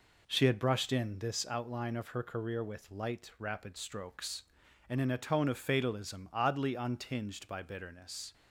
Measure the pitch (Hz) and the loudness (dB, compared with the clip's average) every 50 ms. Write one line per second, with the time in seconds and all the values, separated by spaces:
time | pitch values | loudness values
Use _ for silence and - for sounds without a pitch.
0 | _ _ _ - - - - - 135 127 120 104 123 131 131 120 - - 131 127 | _ _ _ -20 -6 -2 4 8 8 8 8 6 4 4 4 4 2 2 2 2
1 | 113 107 101 95 107 117 107 - - - 117 117 120 120 120 117 120 117 117 117 | 2 0 -2 -2 -4 -2 -2 -2 -2 -2 -2 -2 -2 -2 -4 -2 -2 -2 -2 -2
2 | 117 - - 123 120 - - 117 110 113 117 117 113 107 104 92 - - 95 98 | -4 -2 -4 -4 -4 -2 -2 -2 0 0 0 0 -2 -2 -6 -10 -10 -12 -6 -2
3 | 107 117 120 110 - - - _ 107 104 107 107 - 101 92 - - - - 104 | -2 -2 -2 -4 -8 -20 -12 _ -4 -4 -4 -4 -6 -12 -10 -10 -10 -8 -6 -8
4 | 92 90 - - - - - - - _ _ - - - - _ _ - 123 131 | -8 -8 -8 -8 -6 -6 -6 -8 -10 _ _ -20 -20 -20 -20 _ _ -2 0 2
5 | 135 127 123 123 - - 156 151 147 139 123 - - - 135 135 127 123 107 101 | 2 2 0 0 2 2 4 4 4 4 2 0 2 4 4 4 4 2 0 -2
6 | 101 - - 92 92 90 - 113 120 139 139 143 135 139 120 120 120 123 123 117 | -6 -8 -8 -10 -10 -6 0 4 4 4 4 4 0 0 0 0 0 -2 -2 -2
7 | - - 131 120 107 101 95 - - - 98 95 92 87 101 92 92 87 87 90 | -4 -4 -4 -2 -2 -4 -6 -8 -10 -8 -8 -8 -6 -8 -8 -8 -8 -10 -12 -14
8 | 90 - - - - - - _ _ _ | -12 -12 -10 -10 -10 -12 -14 _ _ _